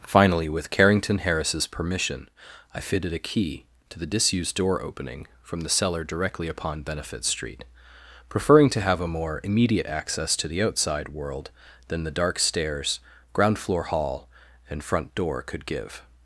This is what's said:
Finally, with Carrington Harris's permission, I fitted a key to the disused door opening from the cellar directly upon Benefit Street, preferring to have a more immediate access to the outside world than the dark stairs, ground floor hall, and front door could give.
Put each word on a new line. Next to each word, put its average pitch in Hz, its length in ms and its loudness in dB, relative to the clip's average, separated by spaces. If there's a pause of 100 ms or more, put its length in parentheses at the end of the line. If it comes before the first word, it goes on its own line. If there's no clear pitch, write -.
Finally, 87 480 4
with 80 200 -4
Carrington 101 500 4
Harris's 80 480 -2
permission, 82 600 -4 (460)
I - 60 -8
fitted 87 340 -2
a 85 60 -4
key 78 480 -2 (220)
to - 100 -16
the 82 80 -6
disused 95 480 0
door 95 260 2
opening 67 460 -10 (140)
from 85 200 -8
the 80 80 -6
cellar 85 340 0
directly 85 440 -4
upon 78 360 -6
Benefit 73 420 -8
Street, - 400 -4 (640)
preferring 143 420 8
to 110 100 0
have 92 200 2
a 87 60 -2
more 80 360 -4
immediate 107 440 2
access - 500 -2
to - 100 -4
the 82 160 -2
outside 76 460 -2
world 71 420 -8 (380)
than 82 140 -4
the 80 80 -4
dark 87 280 -2
stairs, 76 600 -2 (340)
ground 104 260 4
floor 87 240 0
hall, 73 440 -2 (420)
and 76 140 -6
front 78 300 -2
door 78 280 -2
could - 240 -10
give. 62 380 -6 (220)